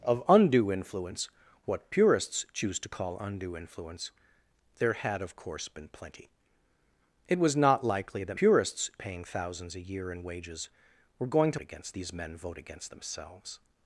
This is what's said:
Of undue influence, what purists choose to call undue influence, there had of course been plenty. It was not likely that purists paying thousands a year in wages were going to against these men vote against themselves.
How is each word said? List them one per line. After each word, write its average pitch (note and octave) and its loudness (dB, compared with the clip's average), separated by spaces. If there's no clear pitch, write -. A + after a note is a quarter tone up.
Of A#2+ 2
undue B2+ 8
influence, F2+ -6
what - -4
purists F#3 4
choose F#2+ -2
to - -10
call F#2 -6
undue F#2+ -6
influence, E2 -12
there A#2 4
had G2+ -2
of F#2 -8
course D#2 -10
been D2+ -14
plenty. - -18
It F3+ 0
was D#3+ 4
not C#3+ 6
likely G2 -2
that F#2+ -8
purists F#3 4
paying F2+ -10
thousands F2 -6
a F#2 -10
year F#2 -6
in F2 -10
wages F2 -10
were B2+ -4
going D#3 4
to D#3 -6
against - -14
these F2 -8
men E2 -8
vote E2+ -10
against - -14
themselves. - -14